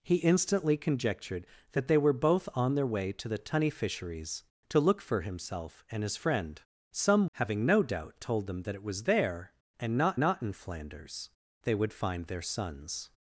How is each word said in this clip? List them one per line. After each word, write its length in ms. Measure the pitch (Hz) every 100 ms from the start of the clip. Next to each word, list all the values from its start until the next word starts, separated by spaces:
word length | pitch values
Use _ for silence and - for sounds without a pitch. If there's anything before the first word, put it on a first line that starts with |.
He 120 | -
instantly 600 | 175 170 180 - 196 151 151
conjectured 680 | - 135 117 95 - 90 - - _
that 140 | 139 127
they 100 | 156
were 160 | 147
both 360 | 127 151 185 -
on 200 | 123 127
their 120 | 143 135
way 240 | 104 95
to 140 | - 117
the 100 | 107
tunny 320 | - 156 156
fisheries 720 | - 104 - 87 80 80 - _ _ _
to 100 | 156
look 220 | 156 202
for 200 | - 110
himself 640 | 85 90 - 92 80 - _
and 120 | 110
his 140 | 104 -
friend, 440 | 165 123 80 76 _ _ _
some 360 | - - 208 190
having 320 | - 110 104
no 180 | 120 214
doubt 320 | 147 85 76 _
told 260 | - 110 98
them 160 | 92
that 120 | 92
it 80 | 98
was 220 | 104 98
there, 480 | 117 220 117 85 90 _ _ _
and 180 | 113 120
not 240 | 170 127
not 240 | 156 185
in 100 | 110
Flanders, 800 | - - 82 76 78 78 - - _ _ _
they 100 | -
would 200 | 104 107
find 320 | - 98 90 82
their 160 | 92
sons. 680 | - - 92 69 76 - - _